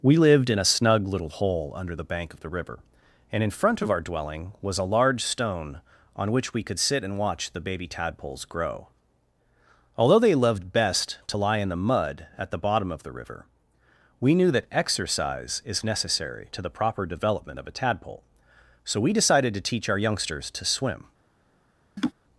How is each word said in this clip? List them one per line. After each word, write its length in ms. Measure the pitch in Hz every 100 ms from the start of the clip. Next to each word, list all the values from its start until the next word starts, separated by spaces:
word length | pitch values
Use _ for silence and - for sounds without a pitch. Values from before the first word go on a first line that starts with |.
"We 140 | 131 160
lived 320 | 156 147 123
in 80 | 101
a 80 |
snug 420 | 95 - 113 110 98
little 220 | 95 80
hole 440 | - 98 87 73
under 200 | 85 92
the 80 | 80
bank 300 | 80 87 85
of 60 | -
the 100 | 80
river, 300 | 87 80 60 - _ _ _ _
and 120 | 107
in 80 | 107
front 320 | - 208 233
of 80 | 208
our 100 | 87
dwelling 520 | 80 82 76 78 87 -
was 200 | 98 92
a 140 | 95
large 300 | 110 131 123
stone 560 | - - 113 90 76 69 _ _ _
on 160 | - 101
which 240 | 123 -
we 80 | 113
could 160 | - 95
sit 240 | - 139
and 160 | 95 101
watch 320 | 104 82 -
the 100 | 87
baby 260 | 87 92 87
tadpoles 580 | - 82 73 73 67
grow. 420 | - 85 80 - - _ _ _ _ _ _ _ _ _ _ -
Although 200 | 120 214
they 160 | 233
loved 400 | 147 120 104 92
best 460 | 117 107 90 - - -
to 100 | 104
lie 220 | 101 110
in 100 | 98
the 80 | 87
mud 520 | 101 123 76 71 82 -
at 120 | 95
the 80 | 90
bottom 320 | 101 107 95
of 120 | 78
the 100 | 69
river, 340 | 60 60 50 - _ _ _ _ _ _ _
we 120 | 127
knew 160 | 175 180
that 140 | 120 -
exercise 920 | 139 180 - 87 - 73 65 64 - -
is 180 | 95
necessary 640 | 110 104 - - 71 57 50
to 100 | -
the 80 | 90
proper 360 | - 110 107 90
development 540 | 82 107 98 - 65
of 80 | 69
a 40 |
tadpole; 520 | - 127 90 - - _ _ _ _ _ _ -
so 160 | 104
we 100 | 127
decided 400 | 214 - 147 127
to 80 | 98
teach 300 | - 120 -
our 80 | 101
youngsters 520 | 107 107 - 73 -
to 140 | -
swim. 440 | 95 - 131 76 - _ _ _ _ _ _ _ _ - - _ _